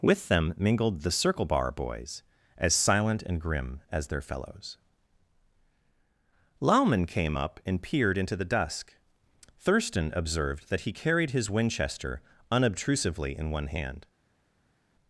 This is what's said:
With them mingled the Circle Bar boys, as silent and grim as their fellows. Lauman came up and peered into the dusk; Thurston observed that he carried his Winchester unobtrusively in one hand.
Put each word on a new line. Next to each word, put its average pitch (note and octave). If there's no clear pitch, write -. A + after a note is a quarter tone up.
With -
them D#2+
mingled G#2+
the F2
Circle A#2+
Bar C2+
boys, A#1
as E2+
silent G#2+
and F2
grim C#2
as D2+
their C#2+
fellows. -
Lauman D3+
came D#2
up C#2
and F#2
peered A2
into F#2+
the F#2+
dusk; F#2+
Thurston F3+
observed D#2
that F#2+
he G#2
carried D#3+
his A#2+
Winchester G2
unobtrusively F#2+
in D#2
one D2+
hand. D2